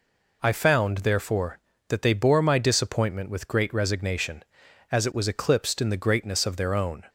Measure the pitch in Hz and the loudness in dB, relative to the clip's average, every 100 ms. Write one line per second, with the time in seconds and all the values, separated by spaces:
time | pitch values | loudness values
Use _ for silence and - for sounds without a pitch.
0 | _ _ _ _ 117 110 160 139 101 98 | _ _ _ _ -2 2 2 4 2 0
1 | 101 104 - 107 87 - _ _ _ 117 | 0 0 0 -2 -2 -8 _ _ _ 0
2 | 120 104 127 151 156 135 123 - - - | 0 2 4 4 4 2 2 0 -2 -2
3 | 110 95 95 98 - 113 107 110 101 98 | -2 -2 -8 -8 -2 -2 0 0 -2 -2
4 | 95 90 - 78 - _ - _ _ 120 | -2 -2 -4 -8 -18 _ -20 _ _ -2
5 | 117 117 104 - - 127 - - 113 98 | 0 -2 -2 -2 2 2 2 -2 -2 0
6 | 110 110 107 92 107 90 92 101 92 76 | 0 0 0 -4 -2 -2 -2 0 -2 -6
7 | - | -14